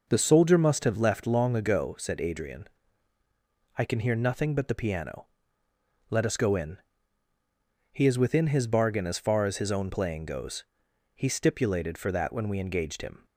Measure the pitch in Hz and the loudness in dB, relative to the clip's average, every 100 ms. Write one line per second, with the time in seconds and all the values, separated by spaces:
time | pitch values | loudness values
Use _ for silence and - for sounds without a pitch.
0 | _ 113 - 156 165 175 156 139 123 98 | _ 0 6 6 8 6 4 2 -2 2
1 | 113 95 117 117 123 117 104 92 69 - | 0 0 0 0 2 0 2 0 0 -6
2 | - 87 82 78 73 65 - _ _ _ | -6 -4 -4 -4 -8 -12 -16 _ _ _
3 | _ _ _ _ _ _ _ - 117 117 | _ _ _ _ _ _ _ -6 -2 -2
4 | 123 113 123 123 151 143 135 113 110 92 | 0 0 0 0 -2 -2 -2 -2 -2 -4
5 | 73 - - _ _ _ _ _ _ _ | -6 -12 -18 _ _ _ _ _ _ _
6 | _ 113 107 - 110 98 78 95 _ _ | _ 0 0 0 2 2 -2 -12 _ _
7 | _ _ _ _ _ _ _ _ _ - | _ _ _ _ _ _ _ _ _ 2
8 | 139 123 123 160 160 143 117 113 113 104 | 2 4 2 2 2 0 2 2 2 0
9 | 90 87 - 107 101 98 98 98 95 - | -4 -2 0 2 0 -2 -2 -2 -2 -2
10 | 92 80 76 67 60 - - _ _ _ | -2 -4 -6 -8 -8 -12 -16 _ _ _
11 | _ _ 135 - 160 - 113 92 82 87 | _ _ -4 2 0 2 0 0 -4 -4
12 | 104 87 76 - 107 98 95 90 78 - | -4 -2 -2 -4 -4 -4 -2 -4 -4 -8
13 | - - _ | -12 -12 _